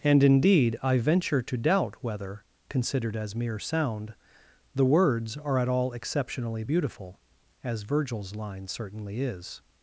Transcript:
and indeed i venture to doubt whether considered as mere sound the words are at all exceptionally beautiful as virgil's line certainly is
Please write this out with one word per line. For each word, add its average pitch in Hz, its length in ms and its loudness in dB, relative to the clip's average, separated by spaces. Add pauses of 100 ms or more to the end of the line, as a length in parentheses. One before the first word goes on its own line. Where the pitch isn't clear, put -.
and 143 200 6
indeed 135 580 6
i 131 160 2
venture 147 440 2
to 123 160 -6
doubt 135 440 0
whether 101 420 -6 (260)
considered 120 460 -2
as 107 200 -6
mere 113 240 -4
sound 110 540 -4 (600)
the 131 120 4
words 127 520 2
are 143 220 0
at 123 100 0
all 127 220 0
exceptionally 117 720 -4
beautiful 113 580 -4 (440)
as 113 200 -4
virgil's 110 520 -2
line 98 320 -8
certainly 104 540 -8
is 104 400 -6 (220)